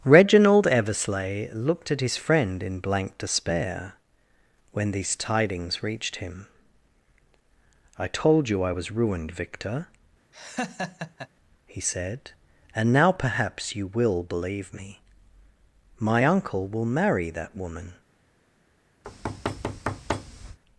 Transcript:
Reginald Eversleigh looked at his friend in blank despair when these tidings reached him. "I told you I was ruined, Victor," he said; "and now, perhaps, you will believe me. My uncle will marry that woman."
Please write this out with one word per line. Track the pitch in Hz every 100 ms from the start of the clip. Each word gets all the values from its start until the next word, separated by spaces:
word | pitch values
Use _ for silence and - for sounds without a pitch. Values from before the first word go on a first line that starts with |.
Reginald | 131 156 196 214 208 208
Eversleigh | 185 123 107 101 - 98 95 101 110
looked | 110 131 170 -
at | 139
his | 123 -
friend | - 156 104 92
in | 98 92
blank | 95 98 95 -
despair | 98 - - 170 101 90 95 - _ _ _ _ _ _ _
when | 110 104
these | 98 90
tidings | - - 110 107 90 87 -
reached | 107 110 -
him. | - 92 90 98 _ _ _ _ _ _ _ _ _ _ _ _ _ _ -
"I | 92
told | - 156 156 127
you | 98
I | 92
was | 87 87
ruined, | 107 117 90 80
Victor," | 87 85 - 98 131 175 _ _ _ _ - - - 226 - 180 - 165 _ - _ _ _ _
he | -
said; | - 92 90 123 - - _ _ _
"and | - 113
now, | 131 175
perhaps, | 180 127 104 101 - - 104
you | 95
will | 110 120 90
believe | 85 87 90 101 95
me. | - 98 101 _ - - - - _ _ _ _ -
My | 107 117
uncle | 135 190 - 95 98
will | 110
marry | 117 135 202 113 85
that | 82 82 95
woman." | 90 82 90 90 _ _ _ _ _ _ _ _ _ _ - - - - - - - - - - - - - - - - _